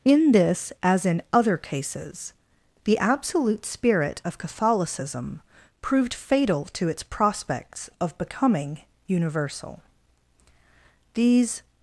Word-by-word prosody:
In 285 +3 +7
this, 180 -5 +3
as 185 +1 +3
in 170 -2 +1
other 230 -6 +4
cases, 145 -2 -8 0.5
the 215 0 +4
absolute 255 - 0
spirit 190 - 0
of 175 0 -7
Catholicism 175 -6 -2 0.4
proved 265 -2 +1
fatal 270 - 0
to 180 - -2
its 160 - -4
prospects 210 0 -3
of - - -3
becoming 155 - -1 0.3
universal. 165 -6 -3 1.3
These 240 0 +3
210 Hz, 100 wpm, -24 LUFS, 165-245 Hz, 1.3 s, In